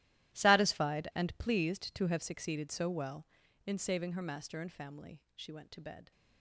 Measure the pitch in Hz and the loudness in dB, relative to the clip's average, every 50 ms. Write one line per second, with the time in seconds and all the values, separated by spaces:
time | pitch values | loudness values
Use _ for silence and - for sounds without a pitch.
0 | _ _ _ _ _ _ _ - - 202 202 196 208 - - - 156 147 151 147 | _ _ _ _ _ _ _ 4 8 8 10 10 8 4 4 2 2 2 2 -2
1 | 160 - _ - 175 175 - - - 240 233 196 160 160 190 - - - _ - | -2 -2 _ 0 0 0 -2 -4 0 2 4 4 4 2 0 -2 -8 -12 _ 0
2 | 196 170 175 160 - - 165 - - - 156 151 151 147 - - 170 175 180 160 | 0 2 2 0 -2 -6 -8 -6 -4 -4 -4 -4 -4 -6 -2 -2 -2 0 0 -2
3 | 139 135 143 156 160 _ _ _ _ _ _ _ _ 196 202 190 - - 185 175 | -4 -4 -6 -10 -14 _ _ _ _ _ _ _ _ -4 -4 -2 0 0 0 0
4 | 170 180 175 190 180 160 143 147 - - - 160 165 180 - - 147 143 143 147 | 0 -2 -2 -4 -4 -4 -6 -6 -8 -8 -6 -6 -6 -8 -8 -10 -12 -10 -10 -12
5 | - 165 - 151 _ _ _ - - - 151 156 143 - - - 151 156 - - | -14 -14 -16 -18 _ _ _ -14 -12 -12 -12 -12 -14 -14 -16 -12 -12 -12 -12 -12
6 | 165 - _ _ _ _ _ _ | -18 -20 _ _ _ _ _ _